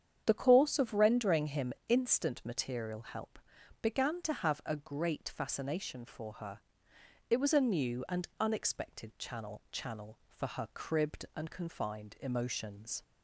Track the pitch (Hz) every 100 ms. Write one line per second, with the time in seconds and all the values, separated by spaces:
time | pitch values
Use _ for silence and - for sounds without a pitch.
0 | _ _ - 214 262 247 294 - 247 208
1 | 214 240 214 160 151 143 123 - - 247
2 | 254 - 151 120 120 117 - 123 110 110
3 | - 110 - - _ - - - 220 -
4 | 269 349 330 262 165 147 - 151 - 143
5 | 170 151 - - 135 - 135 175 - 127
6 | 117 - 110 104 104 101 _ _ _ -
7 | - _ _ 247 277 294 254 175 123 120
8 | - 180 175 _ 220 220 - - - -
9 | 107 _ - 117 107 104 _ - 131 110
10 | 107 110 _ - - - 113 - - 160
11 | 156 - - - 156 - 170 - 107 107
12 | 107 - 131 123 123 - 107 101 110 -
13 | - _